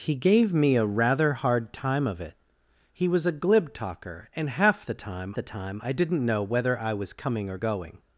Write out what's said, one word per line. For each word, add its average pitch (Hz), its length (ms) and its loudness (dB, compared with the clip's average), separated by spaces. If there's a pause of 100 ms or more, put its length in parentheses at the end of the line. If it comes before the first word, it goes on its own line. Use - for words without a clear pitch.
He 151 120 0
gave 196 360 4
me 147 260 4
a 113 60 4
rather 123 500 2
hard 120 380 0
time 135 360 -2
of 90 120 -4
it. 82 140 -10 (580)
He 180 160 -2
was 170 200 2
a 175 40 2
glib 175 400 2
talker 87 640 -10
and 156 140 -4
half 190 340 2
the - 120 -6
time 95 400 -8
the 117 120 -6
time 98 400 -8
I 123 80 -4
didn't 156 340 0
know 110 160 2
whether 120 380 0
I 110 140 -4
was 101 200 -4
coming 110 380 -4
or 95 60 -6
going. 92 460 -4 (180)